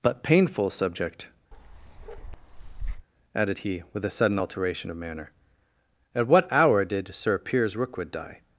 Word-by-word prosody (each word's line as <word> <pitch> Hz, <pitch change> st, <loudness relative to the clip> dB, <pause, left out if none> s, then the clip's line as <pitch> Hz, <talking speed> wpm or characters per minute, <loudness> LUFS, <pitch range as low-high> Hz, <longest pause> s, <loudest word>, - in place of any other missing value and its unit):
But 120 Hz, -, 0 dB
painful 160 Hz, -, +4 dB
subject," 90 Hz, -2 st, -4 dB, 2.1 s
added 105 Hz, -2 st, 0 dB
he, 90 Hz, -4 st, -6 dB
with 105 Hz, 0 st, -5 dB
a -, -, -2 dB
sudden 100 Hz, +2 st, +1 dB
alteration 95 Hz, -2 st, -4 dB
of 85 Hz, -, -11 dB
manner, 80 Hz, -2 st, -10 dB, 0.8 s
"at 120 Hz, -1 st, 0 dB
what 180 Hz, +5 st, +7 dB
hour 105 Hz, -11 st, +6 dB
did 95 Hz, -2 st, -5 dB
Sir 95 Hz, -, -1 dB
Piers 115 Hz, -5 st, -1 dB
Rookwood 115 Hz, -, -5 dB
die?" -, -, -11 dB
100 Hz, 135 wpm, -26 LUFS, 90-120 Hz, 2.1 s, what